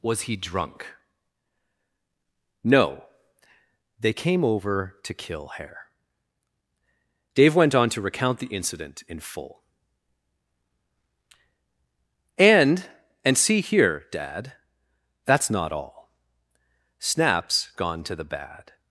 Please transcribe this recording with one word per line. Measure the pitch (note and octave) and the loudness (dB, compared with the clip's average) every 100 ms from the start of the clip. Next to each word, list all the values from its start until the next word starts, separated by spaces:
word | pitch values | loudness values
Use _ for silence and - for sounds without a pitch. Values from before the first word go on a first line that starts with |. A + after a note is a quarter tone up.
"Was | A2+ A2+ | -4 -4
he | - | -4
drunk?" | G#2 E2+ F#2 D#2+ - - - _ _ _ _ _ _ _ _ _ _ _ _ _ _ _ _ | -6 -4 -4 -6 -10 -18 -18 _ _ _ _ _ _ _ _ _ _ _ _ _ _ _ _
"No. | - C3+ D#2+ C#2 - _ _ _ _ _ _ _ _ _ | 2 2 2 -4 -20 _ _ _ _ _ _ _ _ _
They | A2 | -4
came | A2 E3+ F#3 | -2 -2 0
over | C3+ G#2+ G2+ G2 F#2+ _ | 0 0 -2 -4 -4 _
to | - | -14
kill | - - D#2+ C#2+ | -14 -10 -10 -10
Hare." | - D2+ - - _ _ _ _ _ _ _ _ _ _ _ _ _ _ | -14 -14 -16 -20 _ _ _ _ _ _ _ _ _ _ _ _ _ _
Dave | - D3+ | 6 6
went | D#3+ D#3 | 6 4
on | C3+ A#2 | 4 2
to | A2 | 0
recount | G2 - B2+ A#2+ | -6 -2 -2 -2
the | B2+ | -6
incident | G2 F2+ D#2+ D2 C#2 - | -6 -6 -8 -12 -14 -16
in | E2 | -14
full. | - - C2+ - _ _ _ _ _ _ _ _ _ _ _ _ _ _ _ _ _ _ _ _ _ _ _ _ _ _ _ - | -12 -12 -14 -18 _ _ _ _ _ _ _ _ _ _ _ _ _ _ _ _ _ _ _ _ _ _ _ _ _ _ _ 4
"And | G3 G#3+ C#3 F3+ - - _ _ | 6 8 6 2 -2 -20 _ _
and | C3+ B2+ | 0 2
see | - G#3+ | 2 0
here, | - G#3 G2+ D2+ - | 2 4 4 2 -8
dad | D#2 C#2+ D#2+ B2+ - _ _ _ _ _ _ | -10 -8 -10 -12 -20 _ _ _ _ _ _
that's | - C#3+ - | 0 0 2
not | G#2+ D#2+ | -2 -2
all. | D2+ C#2 - _ _ _ _ _ _ _ _ _ _ | -6 -10 -18 _ _ _ _ _ _ _ _ _ _
Snap's | - D#3 D#3+ F2 - - - | -4 0 2 2 -2 -6 -6
gone | - F2 E2 | -6 -4 -4
to | D#2 | -8
the | E2+ | -10
bad." | D2+ C#2+ C#2 - - _ _ | -8 -10 -10 -18 -20 _ _